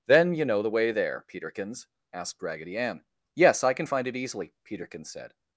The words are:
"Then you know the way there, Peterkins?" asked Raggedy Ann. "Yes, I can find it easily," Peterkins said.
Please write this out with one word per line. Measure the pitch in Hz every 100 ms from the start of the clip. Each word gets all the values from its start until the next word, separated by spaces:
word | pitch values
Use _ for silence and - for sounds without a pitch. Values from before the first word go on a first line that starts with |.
| -
"Then | 147 175
you | 170
know | 143 104
the | 107
way | 110 113
there, | 107 82 62 _
Peterkins?" | 90 80 - 98 123 - _ _
asked | 90 87 -
Raggedy | 87 80 82 101
Ann. | 123 82 _ _ _ -
"Yes, | 175 -
I | 131
can | 131
find | 160 135 127
it | 127
easily," | 127 107 82 _
Peterkins | - 98 85 82 78
said. | 71 60 _ _